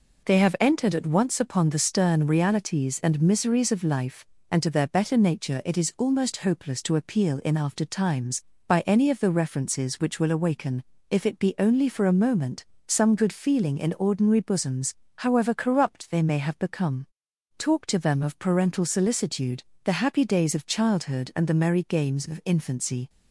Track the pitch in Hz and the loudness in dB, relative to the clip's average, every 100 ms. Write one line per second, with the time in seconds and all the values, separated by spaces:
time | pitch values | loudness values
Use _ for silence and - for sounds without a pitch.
0 | _ _ - 190 196 180 254 311 220 165 | _ _ 2 4 4 4 0 2 0 0
1 | 160 165 254 - 247 185 160 151 - - | 0 0 0 -2 -2 2 2 2 0 2
2 | 180 160 151 160 180 214 - 156 131 - | 2 2 2 2 2 0 -2 -2 -2 -2
3 | 165 151 165 208 233 240 240 196 170 135 | -2 2 2 2 0 0 0 -2 -2 -2
4 | 127 - - - _ 175 160 147 143 185 | -4 -10 -20 -20 _ -2 0 0 0 0
5 | 208 247 196 156 - 131 - 175 165 - | 0 2 2 0 -4 -6 -2 -2 -4 -2
6 | 254 269 254 - 196 170 147 127 - 160 | -2 0 -2 -2 -2 -2 -4 -8 -2 -4
7 | - 220 190 135 156 156 147 - 156 - | -2 0 0 0 -2 -2 -2 -4 -6 -2
8 | 190 135 123 127 - - - 175 - 214 | -2 -2 -4 -8 -10 -20 0 0 4 2
9 | 285 262 196 170 165 147 131 - 131 - | 2 2 0 0 -2 -4 -4 -4 -6 -4
10 | 156 - 160 160 170 151 139 127 - - | -4 -2 -2 0 -2 -4 -6 -6 -8 -20
11 | _ 196 214 - 196 - 202 254 269 - | _ -2 -2 0 -2 2 2 2 0 2
12 | 190 185 233 220 127 - - - - - | 2 4 2 0 -2 -6 -16 -20 -4 2
13 | 220 214 220 - 285 277 165 139 160 - | 4 4 0 0 0 0 0 -2 -2 0
14 | 196 202 214 220 - 190 135 131 135 - | -2 2 2 2 0 -4 -2 -4 -6 -8
15 | - - 247 247 226 226 254 262 262 _ | -20 -6 0 0 0 -2 0 2 0 _
16 | - 170 160 147 139 - - - 175 131 | -4 0 2 0 -2 -4 -8 -2 -4 -4
17 | 139 _ _ _ _ _ 294 320 - 190 | -8 _ _ _ _ _ -2 -2 0 0
18 | 156 139 147 - 190 180 185 180 170 196 | 2 0 -2 -4 0 2 2 0 -2 0
19 | 190 240 175 - 127 123 - - - 170 | 0 0 -4 -4 -4 -4 -12 -6 -4 0
20 | 254 294 254 185 160 160 - - 220 190 | 0 0 2 2 2 -2 -4 -2 0 0
21 | - 131 127 - 165 160 165 175 170 165 | -2 -6 -4 -2 0 2 2 0 0 -2
22 | 139 139 139 156 - 170 - 127 - 123 | 0 -4 -6 -8 -2 -2 -2 -6 -4 -6
23 | 127 _ _ | -8 _ _